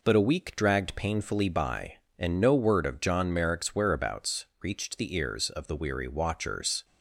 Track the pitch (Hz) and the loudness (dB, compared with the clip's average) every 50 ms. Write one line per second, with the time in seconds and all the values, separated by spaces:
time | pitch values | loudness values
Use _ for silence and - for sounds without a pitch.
0 | _ - 107 110 101 117 160 180 _ - - - 107 101 98 98 95 92 - - | _ 6 6 6 6 6 2 0 _ -8 -4 0 2 4 4 2 0 -2 -6 -4
1 | - 101 107 107 101 - 107 104 101 95 82 82 73 64 58 50 50 - - _ | -4 -2 -2 -2 -2 -2 0 0 0 2 0 0 -2 0 -4 -6 -8 -12 -16 _
2 | _ _ _ - 90 85 87 92 104 127 143 139 110 110 107 92 73 71 64 71 | _ _ _ -4 -2 0 2 4 4 4 4 4 4 4 2 2 2 -2 -4 -2
3 | - 95 87 90 92 90 87 85 85 82 85 82 - - - 104 104 101 80 67 | -2 0 0 0 0 0 0 0 0 0 0 -2 -4 -4 0 0 2 2 2 0
4 | - 52 52 52 - - - - - _ _ _ - 87 104 - - - - - | 0 -4 -4 -6 -6 -6 -6 -6 -10 _ _ _ -6 -6 -6 -6 -8 -10 -6 -6
5 | 117 - 87 87 73 60 52 57 - - - - 73 - 78 73 82 71 65 65 | -6 -2 -2 -2 -2 -2 -2 -4 -6 -6 -6 -10 -6 -6 -6 -4 -2 -4 -4 -4
6 | 64 64 69 76 80 82 82 - - - 50 50 - - - - - _ _ _ | -6 -4 -4 -2 -2 -2 -2 -4 -6 -6 -6 -4 -4 -4 -4 -4 -8 _ _ _